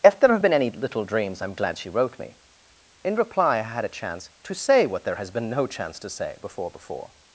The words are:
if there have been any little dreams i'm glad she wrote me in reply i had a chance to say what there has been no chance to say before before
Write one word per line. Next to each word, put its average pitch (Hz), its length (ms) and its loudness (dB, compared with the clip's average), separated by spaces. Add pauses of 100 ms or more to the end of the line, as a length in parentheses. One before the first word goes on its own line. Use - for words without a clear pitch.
if 202 160 8
there 254 140 8
have 214 80 2
been 180 140 4
any 135 180 2
little 110 320 -4
dreams 98 380 -2
i'm 98 120 -6
glad 87 240 -4
she - 140 -12
wrote 120 300 -2
me - 180 -14 (640)
in 202 140 -2
reply 180 440 2
i 113 140 -8
had 113 120 -4
a - 80 -8
chance 90 340 -10 (140)
to - 120 -10
say 254 320 4
what 95 180 -4
there 92 120 -2
has 95 140 -8
been 113 180 -4
no 127 180 0
chance 82 340 -10
to 98 100 -12
say 76 320 -8
before 87 280 -10
before - 420 -14 (220)